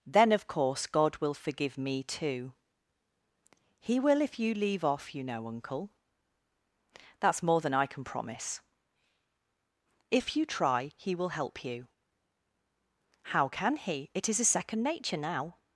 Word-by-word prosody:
"Then 220 +2 +8
of 210 -2 +3
course 135 -3 0
God 155 -1 +3
will 150 -2 -1
forgive 140 -2 -4
me 135 0 -3
too!" 130 -4 -4 1.3
"He 240 +3 +1
will 285 +2 +5
if 275 -4 -2
you 225 0 +1
leave 200 -4 -1
off, 145 -1 0
you 140 - -7
know, 115 -3 -6
uncle." 130 - -7 1.3
"That's - - +3
more 165 -1 +5
than 150 -3 -1
I 135 +1 +5
can 135 0 -11
promise." - - -6 1.5
"If 245 +4 +2
you 310 +1 +3
try, 140 - +1
he 185 -2 -3
will 180 +1 -2
help - - -5
you." 125 -2 -8 1.4
"How 140 - +2
can 215 - 0
he? 165 - -5
It 185 +3 0
is 220 +1 +3
a 240 - +3
second 220 +1 +4
nature 295 - -1
now!" 155 +2 -4
160 Hz, 150 wpm, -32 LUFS, 135-215 Hz, 1.5 s, Then